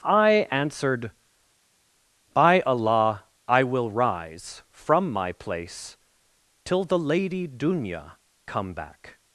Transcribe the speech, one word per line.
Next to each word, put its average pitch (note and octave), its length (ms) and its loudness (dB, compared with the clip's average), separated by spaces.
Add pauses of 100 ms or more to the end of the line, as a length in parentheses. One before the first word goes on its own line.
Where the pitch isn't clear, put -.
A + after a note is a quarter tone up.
I G#3+ 480 4
answered, C3+ 600 -2 (1200)
'By F3 260 6
Allah, A2 640 2 (220)
I B2+ 180 4
will B2 260 -2
rise F2+ 800 -4
from E3+ 400 0
my F#2 220 -2
place - 640 -8 (680)
till F#3 200 0
the F3+ 160 0
Lady F3 480 -2
Dunya A#2 720 -4 (280)
come F#2+ 280 -6
back.' - 440 -16 (160)